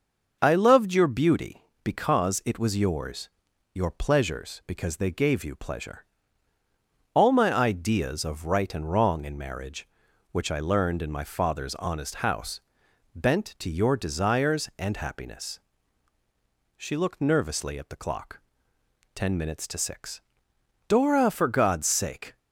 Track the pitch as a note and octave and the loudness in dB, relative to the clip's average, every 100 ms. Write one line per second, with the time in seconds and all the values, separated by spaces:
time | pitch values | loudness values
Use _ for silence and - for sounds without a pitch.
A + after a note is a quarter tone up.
0 | _ _ _ _ C#3 E3+ A3 C4 G3+ F#3 | _ _ _ _ 2 6 8 6 6 4
1 | E3 A#2 E3 C3 - - _ _ G#2+ - | 4 4 4 4 0 -14 _ _ -6 -4
2 | - A#2+ F#2 G2 - A2+ A2+ G2+ G2+ D#2 | 0 2 2 0 -4 -2 0 2 2 0
3 | C2 - - _ _ _ _ F#2 F2+ - | -6 -10 -16 _ _ _ _ -4 -4 -2
4 | - D3 G#2 B1+ - - - F#2 F2 D#2+ | 2 2 2 -4 -10 -16 -12 -6 -6 -2
5 | F#2+ E2+ C#3+ A#2 D2+ C2 - C2 - - | -4 0 0 0 -4 -10 -10 -10 -10 -16
6 | _ _ _ _ _ _ _ _ _ _ | _ _ _ _ _ _ _ _ _ _
7 | _ D3 A3+ B3+ G#3+ B2+ B2 F#2 E2+ A2 | _ 4 6 6 4 4 2 0 0 0
8 | C2+ D2+ E2 D2+ D#2+ G2 G2 E2 D#2 G2 | 0 -4 -6 -6 0 0 0 -4 0 2
9 | A2 D#2+ D2 C#2+ C#2 C2 C2 C#2 - _ | 2 2 -6 -8 -8 -10 -10 -14 -18 _
10 | _ _ _ F2+ - D2+ D#2 G2+ F2 E2+ | _ _ _ -4 -2 -4 2 2 2 0
11 | D#2 D2 C#2+ - F2 C#2 C2+ C#2+ F2+ D#2+ | -4 -6 -8 -2 -2 -2 -8 -6 -6 -6
12 | D2+ - A#2 A#1+ - - _ _ _ _ | -8 -4 -4 -4 -8 -14 _ _ _ _
13 | _ F2 A#2+ E3+ - - F#2 D#2+ A#2 C3+ | _ -2 0 0 -2 -10 -6 0 0 0
14 | D#2+ D2 G2 B2 C#3+ D#3 - - G2 G#2 | -4 -2 0 2 0 -2 -6 -6 -6 -4
15 | - - B1 - - - _ _ _ _ | -6 -8 -14 -12 -14 -14 _ _ _ _
16 | _ _ _ _ _ _ _ _ - D3+ | _ _ _ _ _ _ _ _ -6 -2
17 | F3+ - C#3 D#3+ D#2 - D2 C#2+ - - | -2 0 4 4 2 -4 -6 -8 -12 -10
18 | - A1 - - _ _ _ _ _ _ | -6 -6 -10 -20 _ _ _ _ _ _
19 | _ - F#2+ F#2 D#2 D#2 - - - - | _ -4 -2 0 -2 -6 -8 -6 -6 -8
20 | - - _ _ _ _ _ _ _ G#3+ | -14 -16 _ _ _ _ _ _ _ 2
21 | C#4+ C#4+ A#3+ - D3 B2 G#2 F2 - - | 4 4 2 2 0 4 2 2 0 -2
22 | E2 C2+ - _ _ | -4 -8 -18 _ _